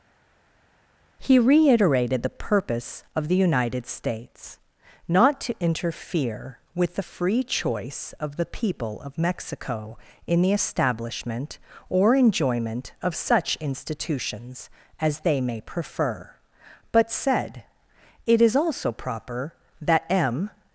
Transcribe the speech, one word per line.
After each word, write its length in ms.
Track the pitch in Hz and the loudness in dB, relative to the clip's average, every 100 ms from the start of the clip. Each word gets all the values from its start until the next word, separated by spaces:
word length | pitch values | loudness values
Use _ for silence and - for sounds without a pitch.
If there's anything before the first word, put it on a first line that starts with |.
| _ _ _ _ _ _ _ _ _ _ _ _ | _ _ _ _ _ _ _ _ _ _ _ _
He 180 | - 254 | 4 4
reiterated 840 | 233 294 311 233 190 131 123 127 | 6 6 6 6 4 2 0 -2
the 80 | 123 | -4
purpose 720 | - - 202 - 120 - - _ | -8 0 0 0 -6 -6 -16 _
of 140 | - 151 | -6 0
the 80 | 185 | 2
United 500 | 185 135 120 127 - | 2 2 0 -4 -8
States 720 | - 135 110 120 _ - - _ _ - - - | -6 -4 -6 -10 _ -20 -20 _ _ -20 -18 0
not 320 | 175 254 277 | 4 4 2
to 120 | - - | -8 -2
interfere 960 | 170 165 170 - - 170 123 107 123 - _ | -2 0 -4 -6 -4 -2 -2 -4 -12 -14 _
with 220 | 175 175 - | -2 -2 -2
the 60 | |
free 400 | - - 175 226 | -8 -4 0 0
choice 720 | 254 - 147 110 120 - - - | -2 -4 -2 -4 -6 -12 -14 -8
of 180 | 151 147 | -8 -4
the 100 | 165 | -6
people 560 | - 214 - 113 107 | -2 -4 -2 -6 -6
of 160 | 139 - | -8 -2
Mexico 800 | 170 180 - - - 113 107 113 - _ - | -2 -2 -10 -8 -6 -6 -6 -14 -20 _ 0
in 140 | 170 | 2
the 120 | 180 | 2
establishment 1040 | 202 - - 135 117 117 - 123 117 143 - - - - | 0 -2 0 0 0 -6 -6 -6 -6 -6 -12 -20 -20 -2
or 240 | 185 202 | 2 4
enjoyment 800 | 269 240 - 139 120 113 113 - - | 6 4 4 0 0 -2 -6 -10 -6
of 120 | 135 | -6
such 420 | - - 226 - - | -6 0 0 0 -4
institutions 1120 | 147 135 - 151 - 139 - 107 120 127 - - _ - | -4 -6 -6 -8 -4 -4 -4 -10 -12 -16 -18 -20 _ -2
as 200 | 156 147 | -2 0
they 240 | - 143 | 0 0
may 180 | 127 113 | 0 -4
prefer, 680 | - - - - 139 98 - - _ _ - - _ | -6 -8 -6 -2 -2 -2 -12 -20 _ _ -20 -20 _
but 220 | 226 226 | 2 2
said: 520 | - 277 214 - 117 - _ _ _ - _ | -2 0 0 -2 -12 -20 _ _ _ -20 _
"It 160 | - 226 | 2 6
is 160 | 226 240 | 6 4
also 340 | 339 - 127 | 0 -2 -4
proper 640 | - 127 113 - 120 151 _ _ _ | -4 -8 -8 -8 -8 -8 _ _ _
that 320 | 147 165 - | 2 2 2
M. 380 | 185 135 123 208 _ _ | 2 2 0 -4 _ _